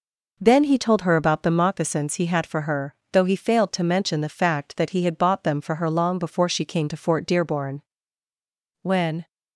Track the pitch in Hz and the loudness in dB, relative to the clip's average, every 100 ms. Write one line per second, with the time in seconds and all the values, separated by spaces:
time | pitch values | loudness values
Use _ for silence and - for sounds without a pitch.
0 | _ _ _ _ 190 262 294 262 - 214 | _ _ _ _ 4 6 4 2 4 2
1 | 175 165 160 156 170 170 180 - 156 160 | 4 2 2 0 0 2 0 0 -4 -2
2 | 147 - 170 175 - 160 151 143 135 _ | -4 -4 -2 -2 -2 -6 -4 -6 -6 _
3 | _ 190 185 190 - 233 190 - 170 180 | _ 2 2 0 0 0 0 -2 0 0
4 | 196 156 151 - 180 147 - - 165 185 | -2 -4 -6 -2 0 0 -6 -4 -2 0
5 | 175 160 175 190 170 147 - 160 165 160 | -2 0 0 2 -2 -2 -4 -4 -2 0
6 | 175 185 165 - 175 - 156 170 151 156 | -2 -2 -4 -2 -2 -2 -4 -2 -4 -4
7 | - 156 - 175 160 151 139 139 _ _ | -2 -2 0 -2 0 -4 -4 -8 _ _
8 | _ _ _ _ _ _ _ _ 175 190 | _ _ _ _ _ _ _ _ -2 0
9 | 165 160 - _ _ | 0 -4 -10 _ _